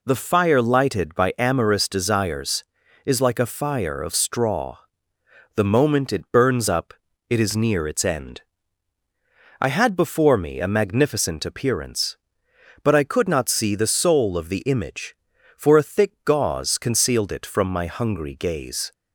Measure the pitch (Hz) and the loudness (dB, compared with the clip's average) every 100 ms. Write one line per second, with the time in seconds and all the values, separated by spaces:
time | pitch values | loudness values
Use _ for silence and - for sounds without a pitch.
0 | 127 131 - 180 175 135 117 127 135 101 | -2 -4 0 2 4 2 4 2 2 -2
1 | 78 - 92 - 123 131 107 101 - 98 | -4 -2 -2 0 0 2 2 2 0 -2
2 | 92 101 95 71 69 - _ _ _ _ | 0 0 0 -4 -6 -6 _ _ _ _
3 | - 127 127 117 120 - 147 139 82 69 | -2 0 0 0 -4 -4 -4 -2 -4 -4
4 | 80 - - 120 113 87 65 60 _ _ | -4 -4 -4 0 0 -2 -6 -12 _ _
5 | _ _ _ - _ - 101 110 151 143 | _ _ _ -20 _ -2 2 4 4 2
6 | 135 98 - 123 127 127 107 85 - - | 0 -6 2 4 4 2 0 0 -2 -20
7 | _ _ _ 117 104 107 113 95 78 - | _ _ _ 0 0 0 0 0 -2 -2
8 | 98 78 65 - _ _ _ _ _ _ | -2 -4 -8 -18 _ _ _ _ _ _
9 | _ _ _ _ - _ 135 139 247 180 | _ _ _ _ -20 _ -2 0 0 0
10 | 165 - 151 117 78 67 90 107 101 113 | -2 2 4 4 0 -4 -2 0 0 0
11 | 143 107 - 78 87 - 131 92 65 - | 0 0 -4 -4 -8 -4 -4 -4 -6 -6
12 | - - _ _ _ _ - - 143 147 | -6 -8 _ _ _ _ -20 -2 2 2
13 | 143 247 190 147 120 - 110 101 110 - | 2 0 2 0 0 -2 -2 0 0 0
14 | 180 156 107 87 80 98 131 131 73 - | 2 2 2 -2 -4 -4 -2 -2 -4 -10
15 | - _ _ _ _ _ 147 151 143 - | -16 _ _ _ _ _ 6 6 6 0
16 | 208 _ - 147 104 67 65 - 123 113 | 0 _ 0 2 2 -2 -4 -4 -2 0
17 | - 117 104 71 - - 95 90 87 - | 2 0 -2 -8 -4 -2 0 -2 -4 -4
18 | 120 92 73 71 90 80 64 - - _ | -4 -4 -6 -4 -4 -4 -8 -8 -10 _
19 | _ | _